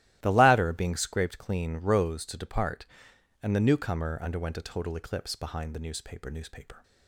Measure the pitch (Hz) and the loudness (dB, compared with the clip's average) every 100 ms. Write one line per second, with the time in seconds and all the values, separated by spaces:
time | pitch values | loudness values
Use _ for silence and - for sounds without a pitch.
0 | _ _ 101 101 131 120 85 82 90 85 | _ _ 2 8 8 8 2 0 -2 -2
1 | - 98 90 - - 90 85 80 92 107 | -4 -2 -2 -4 -6 -4 -2 -4 2 4
2 | 85 80 - 82 - - 92 - - - | 2 -2 -10 -10 -4 -2 -2 -4 -16 -20
3 | - _ _ _ 104 101 113 147 - 82 | -20 _ _ _ 0 4 4 4 2 -2
4 | 80 80 82 85 82 85 - 87 85 82 | -2 -4 -4 -4 -4 -6 -8 -6 -6 -6
5 | - 92 - - 78 80 80 78 80 76 | -6 -8 -8 -10 -8 -6 -6 -8 -8 -10
6 | - - - 80 78 - - - _ _ | -12 -12 -10 -10 -10 -16 -18 -20 _ _